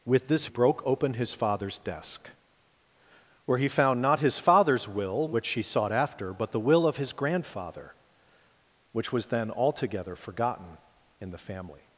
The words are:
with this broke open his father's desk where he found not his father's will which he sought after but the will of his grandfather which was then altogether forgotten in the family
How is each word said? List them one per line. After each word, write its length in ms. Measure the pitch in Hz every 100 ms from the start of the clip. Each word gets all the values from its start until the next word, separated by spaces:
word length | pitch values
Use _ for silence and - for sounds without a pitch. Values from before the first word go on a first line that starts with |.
with 240 | - 127 -
this 180 | 156 -
broke 360 | - 123 151 -
open 280 | 135 139
his 200 | 113 120
father's 440 | - 110 101 98 -
desk 520 | - 80 - - - - _ _ _ _ _ _ _ - _ _
where 140 | - 127
he 100 | 139
found 320 | - 135 123
not 200 | 135 147
his 180 | 143 -
father's 500 | - 185 175 127 -
will 400 | 101 98 107 156
which 220 | 113 -
he 120 | 120
sought 300 | 104 123 104
after 400 | 110 143 - 95
but 200 | 95 110
the 80 | 113
will 260 | 113 165 165
of 100 | 143
his 160 | 135
grandfather 840 | - 139 175 147 101 87 76 71 - _ _ _ _ _ _ _ _ _
which 200 | 113 -
was 140 | 123 -
then 260 | 117 110
altogether 640 | 110 131 - 117 101 92 90
forgotten 600 | - 95 120 - 90 80 _ _ _ _
in 100 | 95
the 80 | 87
family 520 | - 95 90 69 _